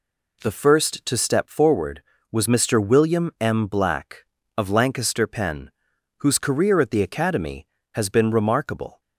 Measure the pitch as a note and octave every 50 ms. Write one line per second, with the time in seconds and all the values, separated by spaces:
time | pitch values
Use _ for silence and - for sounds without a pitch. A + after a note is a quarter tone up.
0 | _ _ _ _ _ _ _ _ - A2+ - - - C#3+ D3 D#3 D3 - - -
1 | _ - B2+ A2 - - B2 G#2 - _ - - D3+ D#3+ D3 F#2+ D#2 C#2+ C#2+ -
2 | _ _ _ _ _ _ - A2 G2+ A#2 A#2+ A#2 - - B2 A2+ G#2 G2 B2 C#3+
3 | D#3 D#3+ E3+ E3+ E3+ D#3+ _ _ A2 A2+ A2 A2+ A2 F#2+ - G2+ G2 F2+ D#2 C#2
4 | - _ - - _ _ _ _ _ _ _ - G#2+ F#2 G2 A2+ A#2+ C3+ B2+ -
5 | A2+ - - - A2 - - A#2 G2+ E2+ D2+ C#2+ C#2 - _ _ _ _ _ _
6 | _ _ _ _ - C#3+ - - - C#3+ C3+ C#3 F#3 G#3 G3+ E3+ C3+ - - G#2
7 | G2 - - - D#3+ F#3 E3+ A2+ E2 D2 C#2 C2+ - _ _ _ _ _ _ A#2
8 | G#2+ G2 - A#2 A2 A2 A2 A2+ G#2 G#2+ A2+ C3+ - - - D#2 C#2 - - _
9 | _ _ _